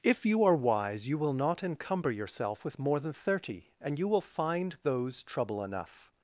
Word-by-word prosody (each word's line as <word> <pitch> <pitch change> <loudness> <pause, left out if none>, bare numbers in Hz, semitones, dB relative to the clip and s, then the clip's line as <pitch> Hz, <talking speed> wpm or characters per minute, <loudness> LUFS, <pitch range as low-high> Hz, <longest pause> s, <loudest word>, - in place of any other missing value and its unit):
If 245 -1 +4
you 220 0 +5
are 185 -4 +8
wise, 105 -5 +1
you 150 +3 0
will 150 -2 +1
not 150 +8 +1
encumber 180 0 -1
yourself 105 -2 -4
with 155 -1 -6
more 145 +2 +2
than 155 +1 -5
thirty, 195 +5 -2
and 145 +2 -3
you 190 - +1
will 210 -1 +4
find 170 +1 -2
those 125 -3 -1
trouble 110 -5 -3
enough." 95 -3 -8
145 Hz, 195 wpm, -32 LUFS, 120-175 Hz, -, are